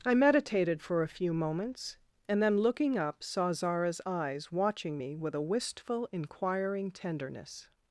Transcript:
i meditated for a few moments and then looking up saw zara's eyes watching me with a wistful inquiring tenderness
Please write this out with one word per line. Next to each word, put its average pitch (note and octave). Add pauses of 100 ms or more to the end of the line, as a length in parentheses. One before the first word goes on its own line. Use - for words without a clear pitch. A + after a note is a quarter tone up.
i B3
meditated B3
for E3+
a D#3
few F3
moments E3 (300)
and G3+
then G#3+
looking B3
up D3+
saw F3+
zara's F3
eyes D3+
watching F3+
me C#3+
with D#3
a D3
wistful A#3
inquiring F#3+
tenderness C#3 (220)